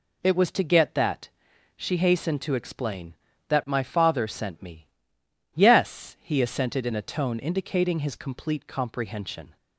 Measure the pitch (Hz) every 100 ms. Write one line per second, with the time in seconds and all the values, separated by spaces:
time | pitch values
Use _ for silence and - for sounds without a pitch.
0 | _ _ 190 180 180 - 160 170 151 -
1 | 110 85 - _ _ _ _ _ - 175
2 | 180 180 - 147 - 127 - - 120 98
3 | 85 - _ _ _ 147 139 139 127 175
4 | 165 135 110 - 104 82 90 80 _ _
5 | _ _ _ _ _ - 208 220 98 -
6 | - - _ 143 123 - 127 135 120 110
7 | - - 131 113 143 180 - 185 180 165
8 | 143 - 139 127 - 156 - - 123 -
9 | 107 110 98 - 78 _ _